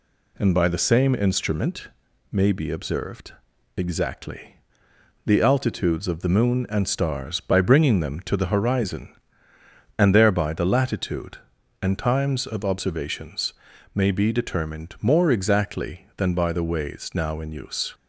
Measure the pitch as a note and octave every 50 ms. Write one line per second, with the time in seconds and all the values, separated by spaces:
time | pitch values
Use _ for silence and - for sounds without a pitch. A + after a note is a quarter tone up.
0 | _ _ _ _ _ _ _ - G2+ G2 F2 F2 F2 F2+ E2+ E2+ - - A#2 B2
1 | C3+ C3+ C3 - G2+ F#2+ F#2 - - - D#2 D#2 G#2+ E3 F3+ - - - _ _
2 | _ _ _ _ _ _ - G2 G2 G#2 F#2+ - E2 D#2 D#2+ E2 - - E2 C#2
3 | - F2+ A2 - - - - _ _ _ _ _ _ _ _ - F2+ F2 E2 F2
4 | E2 C2+ - _ - - - - - - - _ _ _ _ _ _ _ _ _
5 | _ _ _ _ _ - G#2 E2+ G2 B2 C#3 C#3 - A#2+ - - - F2 E2 E2
6 | F#2 F#2 E2 E2 - E2+ F2+ G#2 A#2 B2 B2 B2+ B2 - A2 G#2 F#2+ - - -
7 | F#2 D#2+ D2 C#2 C2+ C2 E2+ - _ - F#2+ F#2+ F#2 G2 C3 D#3 D#3+ C#3 A2 F2+
8 | D#2 C#2 C#2+ E2+ - - G2+ F2+ F#2 E2 G#2 G2+ G#2 A#2+ C3 B2+ A2 F2+ F2 C#2+
9 | - - _ _ _ _ _ _ _ _ _ _ _ _ _ - _ _ _ -
10 | G#2 G2 F#2 A2 A2 A2 F#2 F#2 D#2 D2+ E2 - E2+ F2+ A2 B2+ C3 - A2 F#2+
11 | - - D#2 C2+ - - - - _ _ _ _ _ _ _ _ - F#2+ F#2+ -
12 | - B2 B2+ C#3 C#3 C#3 C#3 B2+ - - G#2+ G2 G#2 G2 F#2+ F#2+ - F#2+ E2 D#2+
13 | D2 D2+ - - D#2+ D#2 - - - - - _ _ - - - - _ _ G2+
14 | F#2+ G2+ F#2+ F#2+ G2+ A2 A#2 A#2+ - - - F2 D#2+ D#2 D#2 D#2+ D#2+ - - -
15 | - G#2+ C#3+ E3+ F3+ E3 B2 G2+ F#2 A2 G2+ G#2 G2+ - - - C2 - - -
16 | - _ _ - G2 F2+ F2 F2+ F2 E2+ E2 F2 E2+ E2 E2+ D#2+ D2 C#2+ D#2+ -
17 | - - - F2+ D#2+ D#2 D#2 D#2 D#2+ D#2 D#2 D2+ - - - - - - - _
18 | _